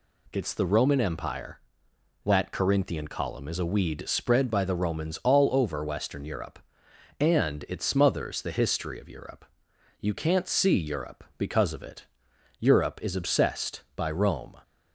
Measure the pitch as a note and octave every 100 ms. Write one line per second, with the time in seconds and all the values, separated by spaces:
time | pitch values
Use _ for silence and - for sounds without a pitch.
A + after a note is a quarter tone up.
0 | _ _ - G2+ - - F2+ G#2 C3+ C#3
1 | G2+ D#2+ D2+ C2 - - _ _ _ _
2 | _ _ G2+ G2 - - F#2+ G2+ F#2 D#2+
3 | D2 - C2+ A#1 C#2 D2 E2+ G2+ F2 D2+
4 | - - - A#2+ C3 G#2 F#2 F2 F2 D#2+
5 | D#2+ D#2+ B2 C#3+ C#3+ C3+ A2 D2+ D2+ D2
6 | - D2 D2 C2 - - _ _ _ -
7 | - _ D#3 E3 D#2+ D2 - F2+ - C3+
8 | C#3+ D#2 A#1 - - - - - D#2 A#1+
9 | A1+ C2 - - - _ _ _ _ _
10 | G2+ G2+ D#3 F#3 F3+ - G3 A#2+ D2+ D2
11 | B1+ - - _ G2+ A2+ F#2 D2 A1+ -
12 | - _ _ _ _ _ A#2+ A2+ D2+ -
13 | G#2 F2+ - - G2+ - - - _ -
14 | D#2+ D#2+ G2+ C#2+ A1 B1 _ _ _